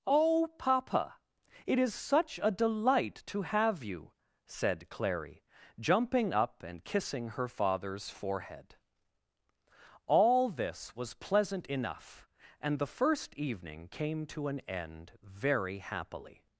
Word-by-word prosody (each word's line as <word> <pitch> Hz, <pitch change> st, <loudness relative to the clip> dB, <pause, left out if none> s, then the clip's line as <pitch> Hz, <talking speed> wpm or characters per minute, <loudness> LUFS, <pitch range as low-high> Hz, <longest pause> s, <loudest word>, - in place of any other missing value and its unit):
"Oh, 325 Hz, +3 st, +5 dB
papa, 260 Hz, -1 st, +1 dB, 0.5 s
it -, -, +3 dB
is 255 Hz, -3 st, +3 dB
such 310 Hz, +2 st, +1 dB
a 215 Hz, -, +5 dB
delight 225 Hz, +5 st, +2 dB
to 200 Hz, 0 st, -3 dB
have 210 Hz, -, +2 dB
you," 90 Hz, -6 st, -9 dB, 0.3 s
said -, -, -2 dB
Clary, -, -, -4 dB, 0.4 s
jumping 220 Hz, -, +3 dB
up 120 Hz, -, +1 dB
and 85 Hz, 0 st, -12 dB
kissing 135 Hz, -, -2 dB
her 125 Hz, +3 st, -3 dB
father's 100 Hz, -3 st, -2 dB
forehead. 95 Hz, -2 st, -7 dB, 1.3 s
All 250 Hz, +4 st, +6 dB
this 150 Hz, -, -5 dB
was 125 Hz, +1 st, -7 dB
pleasant 195 Hz, +6 st, +1 dB
enough, 135 Hz, -4 st, -6 dB, 0.3 s
and 150 Hz, -1 st, 0 dB
the 145 Hz, -, 0 dB
first 285 Hz, -, 0 dB
evening 85 Hz, -, -6 dB
came 155 Hz, +6 st, -4 dB
to 150 Hz, -1 st, -5 dB
an 140 Hz, 0 st, -4 dB
end 85 Hz, -2 st, -8 dB
very 100 Hz, -1 st, -1 dB
happily. 95 Hz, -, -9 dB
150 Hz, 125 wpm, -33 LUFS, -, 1.3 s, All